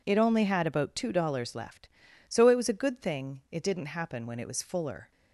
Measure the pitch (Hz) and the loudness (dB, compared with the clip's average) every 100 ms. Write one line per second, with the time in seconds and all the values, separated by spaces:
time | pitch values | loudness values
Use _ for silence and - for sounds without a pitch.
0 | - 202 226 226 196 190 160 151 143 - | 2 2 4 4 2 2 0 0 -2 -4
1 | 240 180 160 135 120 120 - - - _ | -2 0 0 -4 -6 -10 -12 -16 -20 _
2 | - - _ - 240 247 240 202 277 247 | -20 -20 _ 6 8 6 2 0 -2 -2
3 | 185 143 135 135 _ 165 196 180 147 165 | -6 -6 -8 -12 _ -6 -4 -4 -6 -8
4 | 165 123 117 117 - 120 - 180 151 85 | -8 -8 -8 -8 -8 -8 -6 -4 -4 -8
5 | - _ _ | -16 _ _